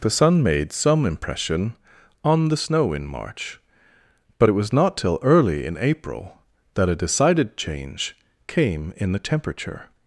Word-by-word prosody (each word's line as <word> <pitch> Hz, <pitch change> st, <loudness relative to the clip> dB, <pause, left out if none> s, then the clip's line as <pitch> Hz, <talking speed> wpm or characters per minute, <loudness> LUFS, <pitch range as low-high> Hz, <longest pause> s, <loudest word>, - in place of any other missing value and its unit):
The 110 Hz, -, +1 dB
sun 155 Hz, +9 st, +5 dB
made 75 Hz, -, +1 dB
some 150 Hz, -1 st, +3 dB
impression 90 Hz, +5 st, -3 dB, 0.5 s
on 155 Hz, +1 st, +3 dB
the 155 Hz, -, +1 dB
snow 155 Hz, -2 st, +1 dB
in 70 Hz, -1 st, -6 dB
March, 70 Hz, -2 st, -10 dB, 0.8 s
but 115 Hz, -, +7 dB
it 105 Hz, -, +4 dB
was 105 Hz, +1 st, -2 dB
not -, -, +3 dB
till -, -, -1 dB
early 75 Hz, -, +4 dB
in 80 Hz, +1 st, -6 dB
April 150 Hz, +6 st, -4 dB, 0.4 s
that 95 Hz, -, +2 dB
a 90 Hz, -, +1 dB
decided 80 Hz, -, +2 dB
change 70 Hz, -2 st, -6 dB, 0.3 s
came 75 Hz, +4 st, -1 dB
in 100 Hz, -3 st, -3 dB
the 95 Hz, -, -1 dB
temperature. 155 Hz, +8 st, -6 dB
105 Hz, 155 wpm, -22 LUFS, -, 0.8 s, but